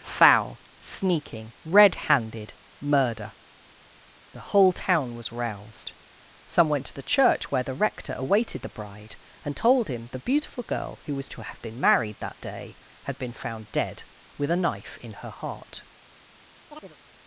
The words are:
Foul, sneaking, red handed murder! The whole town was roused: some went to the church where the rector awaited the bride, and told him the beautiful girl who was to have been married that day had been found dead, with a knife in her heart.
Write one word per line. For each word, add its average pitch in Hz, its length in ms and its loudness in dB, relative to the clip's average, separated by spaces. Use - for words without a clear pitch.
Foul, 120 560 4
sneaking, 147 720 2
red 190 300 6
handed 113 600 -2
murder! 131 540 0
The 117 180 -14
whole 190 220 6
town 147 420 0
was 117 180 -8
roused: 110 640 -4
some 160 260 4
went 139 180 0
to - 60 -12
the 139 100 -10
church - 480 2
where 131 100 2
the 131 140 -2
rector 160 420 -2
awaited 156 460 0
the - 100 -8
bride, 104 440 -10
and 147 100 -2
told 247 360 2
him 117 160 -4
the 127 140 -6
beautiful 269 440 -2
girl 113 400 -4
who 147 100 -4
was 139 140 -4
to - 140 -8
have - 180 -12
been 113 180 -8
married 143 420 2
that - 200 -8
day 104 380 -8
had - 160 -6
been 120 160 -6
found 113 380 -8
dead, 107 320 -2
with 143 120 0
a 175 60 2
knife 135 460 -2
in 113 100 -10
her 113 180 -10
heart. - 540 -8